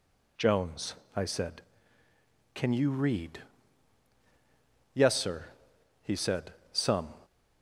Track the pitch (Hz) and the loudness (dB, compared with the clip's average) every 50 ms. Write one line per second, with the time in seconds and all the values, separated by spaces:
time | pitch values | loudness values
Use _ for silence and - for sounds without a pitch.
0 | _ _ _ _ _ _ _ - - 110 104 95 90 85 76 - - - - - | _ _ _ _ _ _ _ 2 4 4 4 4 0 -4 -6 -10 -10 -10 -10 -14
1 | - _ - 101 95 85 - - 90 82 85 - - _ _ _ _ _ _ _ | -20 _ -4 -4 -4 -2 -2 -4 -4 -4 -6 -14 -20 _ _ _ _ _ _ _
2 | _ _ _ _ _ _ _ _ _ _ _ - - 123 120 120 143 143 135 135 | _ _ _ _ _ _ _ _ _ _ _ -2 0 0 2 0 0 0 0 0
3 | 139 143 120 90 82 78 80 - - - _ _ _ _ _ _ _ _ _ _ | 0 0 0 -2 -4 -8 -14 -18 -20 -20 _ _ _ _ _ _ _ _ _ _
4 | _ _ _ _ _ _ _ _ _ _ _ _ _ _ _ _ _ _ _ 131 | _ _ _ _ _ _ _ _ _ _ _ _ _ _ _ _ _ _ _ 6
5 | 135 127 - - - 98 85 85 87 - - - - - _ _ _ _ _ _ | 6 6 6 2 -2 -4 -6 -6 -10 -16 -20 -20 -20 -20 _ _ _ _ _ _
6 | _ - 101 - - - 95 85 80 - - - - - - - - - 110 90 | _ -4 -2 -2 0 0 -2 -2 -4 -10 -20 -20 -20 -6 -6 -2 0 2 0 0
7 | 80 73 - - - _ _ _ _ _ _ _ | -2 -8 -14 -20 -20 _ _ _ _ _ _ _